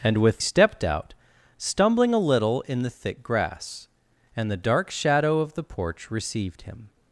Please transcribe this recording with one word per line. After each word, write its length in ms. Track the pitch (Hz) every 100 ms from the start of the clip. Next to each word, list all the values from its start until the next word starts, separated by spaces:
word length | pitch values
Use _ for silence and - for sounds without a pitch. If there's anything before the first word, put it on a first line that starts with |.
And 140 | 113 107
with 260 | 110 -
stepped 440 | - - 214 -
out, 300 | 87 78 - - _ _ _ _
stumbling 560 | - - 208 233 240
a 60 | 233
little 420 | 165 127 107 123 -
in 160 | 123
the 60 | 123
thick 340 | - 104 -
grass, 640 | - 117 85 - - - - _ _ _ _
and 140 | - 107
the 80 | 98
dark 340 | 110 135 190
shadow 480 | - 156 143 151 156
of 160 | 151
the 80 | 160
porch 460 | 156 - 85 - -
received 520 | 110 - 113 95 -
him. 260 | 107 110 107 _ _